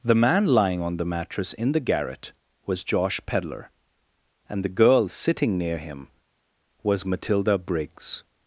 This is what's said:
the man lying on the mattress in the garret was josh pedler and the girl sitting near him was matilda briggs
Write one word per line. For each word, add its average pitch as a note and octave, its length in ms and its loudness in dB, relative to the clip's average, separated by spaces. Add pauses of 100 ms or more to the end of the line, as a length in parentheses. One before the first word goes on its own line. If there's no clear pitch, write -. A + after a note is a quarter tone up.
the A#2 120 4
man D3 320 2
lying G2 340 4
on F2 160 -2
the E2+ 80 -4
mattress F2 480 -4
in B2 200 -2
the D#3+ 60 0
garret D2+ 540 -4 (320)
was F#2+ 180 -2
josh F#2+ 440 -2
pedler D#2+ 420 -4 (800)
and G2 160 -4
the F#2 100 -4
girl A2+ 320 6
sitting A2 520 0
near E2+ 180 -2
him D2+ 320 -10 (760)
was G2+ 220 0
matilda G2 520 0
briggs F2+ 680 -6 (220)